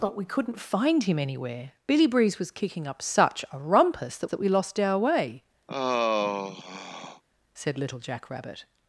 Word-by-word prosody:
"But 210 0 -2
we 200 - -5
couldn't 245 +1 -4
find 305 +6 +2
him 185 -7 +1
anywhere. 130 -2 -6
Billy 310 +3 +6
Breeze 235 - +3
was 185 -2 -5
kicking 175 -7 -6
up 135 - -10
such - - +3
a - - -11
rumpus 215 - +3
that - - -7
that - - -6
we 200 - +1
lost 195 +1 +1
our 195 -1 +3
way," 175 - 0 2.1
said 145 -3 -5
Little 135 -2 -6
Jack 120 - -10
Rabbit. - - -11
195 Hz, 160 wpm, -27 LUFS, -, 2.1 s, Billy